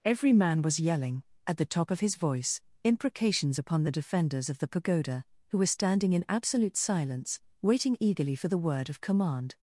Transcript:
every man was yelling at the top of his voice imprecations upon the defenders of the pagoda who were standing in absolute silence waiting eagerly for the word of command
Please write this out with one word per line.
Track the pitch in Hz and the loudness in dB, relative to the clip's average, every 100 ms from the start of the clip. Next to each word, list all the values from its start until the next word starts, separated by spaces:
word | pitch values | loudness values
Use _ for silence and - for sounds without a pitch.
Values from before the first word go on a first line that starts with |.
every | 214 240 285 | 0 2 6
man | 226 175 160 | 6 6 2
was | 156 151 | 0 0
yelling | 160 160 127 131 - - | 0 0 -2 -6 -10 -10
at | - 170 | -6 -2
the | |
top | 151 175 165 | 0 0 -2
of | 180 | 0
his | 208 | -2
voice | - 156 127 127 - - - | 0 -2 -2 -4 -6 -10 -4
imprecations | 226 233 262 - 226 185 143 135 | 0 0 -2 0 0 0 0 -2
upon | - 160 | -2 0
the | 151 | 0
defenders | 147 - 185 156 135 131 | -2 -2 0 0 -2 -6
of | 139 | -6
the | 151 | -4
pagoda | 180 190 170 139 127 - - _ | -4 0 0 -2 -6 -10 -20 _
who | 190 | -2
were | 190 | 0
standing | - 196 196 190 | 0 0 2 2
in | 175 - | 0 0
absolute | 214 - 254 214 - | -4 -2 0 0 -2
silence | - 185 139 127 - - - _ | -2 -2 -2 -4 -8 -12 -14 _
waiting | 196 254 269 240 | 0 2 0 2
eagerly | 214 180 139 135 | 0 2 -2 -2
for | 175 | -2
the | 180 | 0
word | 165 139 131 | 0 -2 -4
of | 143 | -8
command | - 196 185 127 127 - _ | -2 0 0 -2 -6 -12 _